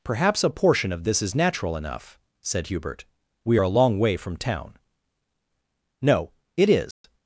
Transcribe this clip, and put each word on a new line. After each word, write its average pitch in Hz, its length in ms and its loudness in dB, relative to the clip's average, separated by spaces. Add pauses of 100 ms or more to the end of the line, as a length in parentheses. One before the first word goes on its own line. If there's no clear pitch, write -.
"Perhaps 170 400 0
a 170 60 2
portion 151 420 2
of 85 120 -6
this 107 180 0
is 101 140 -4
natural 135 420 -2
enough," 76 420 -10 (220)
said - 260 -6
Hubert, 76 380 -8 (400)
"we 117 140 4
are 101 80 4
a 95 120 0
long 120 240 4
way 107 160 2
from 85 220 -8
town." - 400 -8 (1300)
"No, 120 300 2 (220)
it 196 140 4
is - 400 0 (160)